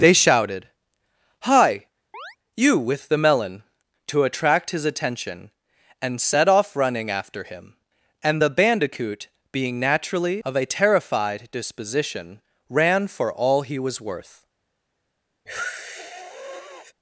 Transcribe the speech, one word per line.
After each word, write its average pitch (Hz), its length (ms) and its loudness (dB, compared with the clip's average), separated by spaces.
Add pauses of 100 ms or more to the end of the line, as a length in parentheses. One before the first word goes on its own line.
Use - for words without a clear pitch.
They 165 120 8
shouted, 107 540 2 (720)
'Hi, 196 440 4 (720)
you 247 220 4
with 131 300 -4
the 151 100 2
melon!' 117 440 2 (440)
to 143 180 2
attract 156 460 0
his 156 160 -6
attention, 107 640 -6 (500)
and 127 180 -6
set 151 300 2
off 196 260 4
running 120 360 -2
after 98 320 -8
him, 92 340 -16 (460)
and 156 200 2
the 151 80 4
Bandicoot, 143 760 0 (240)
being 127 280 -4
naturally 175 640 -2
of 131 120 -8
a 131 120 0
terrified 120 840 0
disposition, 110 920 -6 (280)
ran 175 380 2
for 117 260 -4
all 135 300 2
he 135 160 -8
was 131 200 -6
worth. 95 440 -10 (2500)